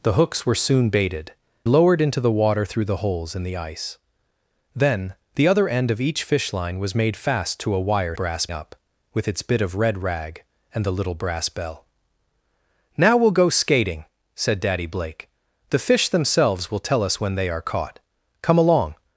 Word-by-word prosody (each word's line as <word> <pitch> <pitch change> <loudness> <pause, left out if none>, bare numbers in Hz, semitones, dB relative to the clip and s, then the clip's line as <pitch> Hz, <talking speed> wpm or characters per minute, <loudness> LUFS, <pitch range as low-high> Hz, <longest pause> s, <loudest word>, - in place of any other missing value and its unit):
The - - +2
hooks 165 +2 +2
were 120 - +3
soon 130 -3 +3
baited, 95 -6 -1 0.3
lowered 165 +6 +6
into 140 -3 +1
the 120 -2 +3
water 105 -1 +2
through 110 +3 -3
the 100 -3 -4
holes 85 -4 -4
in 95 - -6
the 90 0 -6
ice 80 -1 -8 0.8
Then 110 -9 0 0.2
the 145 +3 +4
other 195 +1 +4
end 125 -5 0
of 110 - -2
each 145 +4 -1
fish 145 -6 -1
line 90 -1 -5
was 100 -1 -4
made 110 -3 0
fast - - -2
to 105 - -2
a 95 - -1
wire 95 -4 -1
brass 85 0 -2
up, 80 -2 -10 0.4
with - - -3
its - - -2
bit 120 -3 0
of 95 -2 -3
red 110 -3 0
rag, 85 -4 -6 0.3
and 105 -2 -3
the 95 - -1
little 90 -2 -4
brass 85 0 -3
bell. 80 -3 -10 1.1
"Now 215 +10 +6
we'll 225 -2 +5
go 180 -1 +4
skating," 95 - +2 0.3
said 105 -5 -1
Daddy 90 -4 -1
Blake. 80 -2 -9 0.4
"The - - 0
fish 250 0 +4
themselves 110 - +2
will 105 - -3
tell 125 +1 0
us 95 - 0
when 100 -3 -3
they 95 -2 -2
are 80 -1 -5
caught. - - -6 0.4
Come 165 0 +3
along." 155 - +4
100 Hz, 190 wpm, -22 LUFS, 90-130 Hz, 1.1 s, lowered